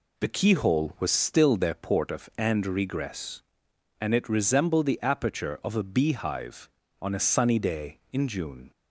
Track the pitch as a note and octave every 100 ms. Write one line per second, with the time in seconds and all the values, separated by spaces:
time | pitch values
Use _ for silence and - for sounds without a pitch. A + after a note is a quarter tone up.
0 | _ _ - - G3 E3+ A2 D#2 D#2 -
1 | F2+ - - - D3+ G#2 F2 E2 - F#2
2 | D2+ D#2 - - A2+ G#2+ F#2+ F#2 G2 F2
3 | C#2+ - - - _ _ _ _ _ _
4 | G#2+ A#2 A#2 A2 G2 C3 E3+ D#3+ C#3+ -
5 | B2+ C#3+ A2+ - D2+ D2 G#2 A2 G2 G2+
6 | D3+ A#2+ D#2 C2 A#1+ - - _ _ _
7 | G2 G2 - - A#2+ A#2 G2 D#2+ D2 -
8 | _ C3 C#3 G2+ D#2 B1+ B1+ _ _